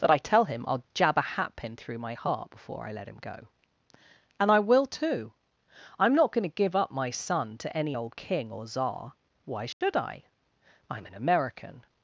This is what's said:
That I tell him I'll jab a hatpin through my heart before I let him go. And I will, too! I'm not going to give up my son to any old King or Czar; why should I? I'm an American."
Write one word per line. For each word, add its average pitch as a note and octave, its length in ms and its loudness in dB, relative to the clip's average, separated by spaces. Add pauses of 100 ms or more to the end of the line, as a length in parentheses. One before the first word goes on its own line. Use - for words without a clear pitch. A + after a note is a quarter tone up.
That - 80 2
I D#3 80 8
tell G#3+ 280 4
him A#2+ 220 -6
I'll C3 160 -2 (120)
jab D#3 220 4
a D3 40 2
hatpin - 560 -6
through A#2 220 -10
my A#2 160 -8
heart - 380 -4
before - 360 -12
I G#2+ 60 -10
let G2+ 160 -10
him G#2+ 120 -16
go. A2+ 280 -14 (920)
And G3+ 120 6
I G#3+ 80 8
will, B3 260 6
too! D#3 460 -2 (680)
I'm A3+ 140 6
not D4 180 6
going A3+ 120 0
to E3+ 60 -2
give F#3+ 260 0
up G3 160 0
my C3 180 -2
son A#2+ 480 -4
to - 180 -8
any D3+ 220 -2
old A#2 220 -6
King C3 340 -4
or G#2+ 160 -10
Czar; A#2+ 460 -4 (320)
why A2+ 220 -6
should - 300 -4
I? - 280 -4 (640)
I'm G2+ 160 -10
an F#2+ 80 -18
American." B2 720 -2 (180)